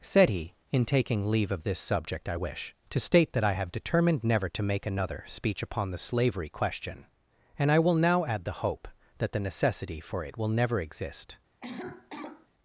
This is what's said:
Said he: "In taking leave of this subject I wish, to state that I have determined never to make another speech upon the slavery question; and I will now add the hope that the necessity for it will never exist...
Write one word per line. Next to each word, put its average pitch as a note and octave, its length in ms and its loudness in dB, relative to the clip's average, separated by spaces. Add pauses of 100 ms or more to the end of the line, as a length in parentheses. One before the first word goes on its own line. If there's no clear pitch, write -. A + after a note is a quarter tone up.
Said F#3+ 260 6
he: E2+ 260 -4 (160)
"In B2+ 120 4
taking A#2 460 2
leave G#2+ 220 2
of F2 120 -2
this F#2 140 -2
subject - 500 -2
I F2 80 -2
wish, E2 400 -6 (180)
to - 80 0
state - 340 4
that A2 100 2
I G#2 100 4
have F#2 200 -2
determined E3 540 2
never G#2+ 240 2
to - 120 -4
make G2+ 240 0
another G2 400 -2
speech - 380 -2
upon G2 280 -4
the F2+ 60 -4
slavery A2+ 520 0
question; E2 560 -6 (520)
and C#3+ 140 2
I D#3 80 6
will E3+ 160 4
now E3+ 300 4
add G#2+ 180 -2
the F#2 160 -6
hope - 300 -4 (300)
that A2+ 120 0
the A2 80 -2
necessity F#2+ 600 -2
for F2+ 240 -6
it C#2 100 -12
will A2 140 -2
never A2+ 320 2
exist... - 560 -8 (1300)